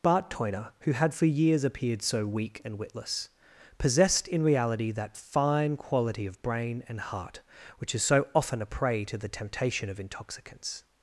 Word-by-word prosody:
Bart 185 +2 +4
Toyner, 105 -1 -4
who 155 - +1
had 155 +3 +3
for 165 - +1
years 155 -1 +5
appeared 120 -4 -1
so 115 -2 +1
weak 110 0 -4
and 105 -1 -9
witless, 110 - -5 0.5
possessed 180 +8 +5
in 165 -3 +1
reality 115 -6 +3
that 105 0 -7
fine 145 +3 +2
quality 115 -6 -1
of 95 0 -9
brain 120 0 -3
and 115 -3 -8
heart - - -8 0.4
which - - -3
is 110 - 0
so 140 -1 +5
often 130 -7 +2
a - - -6
prey 115 -2 -1
to 110 - -6
the 105 0 -7
temptation 110 +1 -3
of 95 0 -8
intoxicants. 100 0 -9
120 Hz, 175 wpm, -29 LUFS, 110-145 Hz, 0.5 s, years